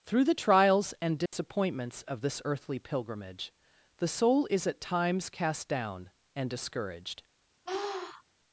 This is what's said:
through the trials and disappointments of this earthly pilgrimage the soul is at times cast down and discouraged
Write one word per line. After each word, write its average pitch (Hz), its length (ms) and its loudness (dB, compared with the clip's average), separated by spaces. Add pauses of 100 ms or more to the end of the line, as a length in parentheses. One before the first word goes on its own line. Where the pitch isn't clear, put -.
through 247 200 2
the 320 120 4
trials 196 640 6
and 165 200 0
disappointments 143 840 -2
of 127 180 -6
this 139 220 -2
earthly 139 360 -4
pilgrimage 104 720 -6 (440)
the 175 100 0
soul 254 420 4
is 190 160 0
at - 160 -2
times 175 480 0
cast - 380 -4
down 101 420 -4 (260)
and 131 140 -2
discouraged 101 720 -8 (1300)